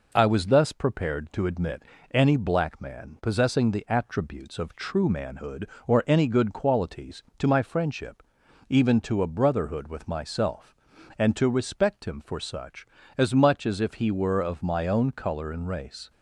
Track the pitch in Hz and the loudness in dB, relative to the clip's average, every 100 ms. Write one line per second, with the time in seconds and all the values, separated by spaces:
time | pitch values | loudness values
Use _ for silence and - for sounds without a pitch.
0 | _ - 110 107 90 135 151 - 135 - | _ 4 4 4 4 4 4 -2 -4 -2
1 | 82 73 78 - 90 87 82 65 - - | -4 -4 -6 -2 -2 -2 -4 -4 -14 -20
2 | _ 127 135 143 95 90 78 - 67 64 | _ 2 4 4 2 0 0 -6 -14 -12
3 | - 76 113 107 123 143 120 101 - 117 | -16 -6 -4 0 2 2 2 0 -2 -2
4 | - - 78 67 65 - 82 - - 196 | -2 -6 -6 -10 -12 -8 -10 -8 -4 0
5 | 185 78 67 69 73 67 - - - 120 | 2 0 -4 -10 -10 -10 -12 -10 2 2
6 | - 156 143 120 110 - 139 123 87 - | 4 2 4 2 0 0 0 0 -2 -8
7 | 73 - _ _ 147 135 127 165 160 - | -16 -18 _ _ 2 2 2 -2 -2 -6
8 | - - _ _ _ _ _ 131 123 117 | -14 -16 _ _ _ _ _ 4 6 4
9 | - 107 90 80 139 123 76 78 71 78 | 2 0 0 2 2 2 -4 -6 -8 -12
10 | - 80 76 - 101 - - _ _ - | -6 -8 -6 -2 -2 -4 -20 _ _ -20
11 | - - 110 107 127 127 - - 202 _ | -20 0 0 2 2 2 -4 -2 -2 _
12 | - 73 - 80 - 73 65 - - _ | -10 -10 -10 -10 -8 -10 -12 -18 -20 _
13 | - - 127 131 143 139 117 98 110 - | -12 -2 2 4 4 4 -2 -2 -4 0
14 | 110 95 95 95 87 85 87 85 85 107 | -2 0 0 0 -2 -4 -2 -2 0 2
15 | 131 - 95 76 78 82 87 90 69 - | 0 -2 -6 -6 -6 -6 -6 -6 -8 -16
16 | - _ | -20 _